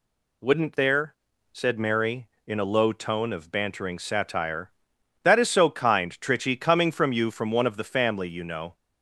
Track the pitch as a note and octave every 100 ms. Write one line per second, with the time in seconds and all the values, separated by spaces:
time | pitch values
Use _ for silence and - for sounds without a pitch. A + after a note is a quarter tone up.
0 | _ _ _ _ A#2 D3+ D#3 - C3+ C#3+
1 | D#3 _ _ _ _ - B2+ A2+ A2 A2
2 | A2+ B2 A#2 _ - G#2+ G2 A2 A2+ G#2+
3 | - A2 A#2 F#2 D#2+ G#2 G#2 - F#2+ F2
4 | - G#2+ F#2+ F#2 E2 D#2+ F#2 _ _ _
5 | _ _ E3+ A3+ A#3+ G3 E3+ - B2 G2+
6 | F2 - - A#2+ C3+ B2 D#3+ E3+ E3+ -
7 | D3 A#2 A2+ - A2+ A#2 B2 G#2 G#2 C3
8 | A#2+ G2+ F2+ E2+ E2+ D#2+ E2+ _ _ _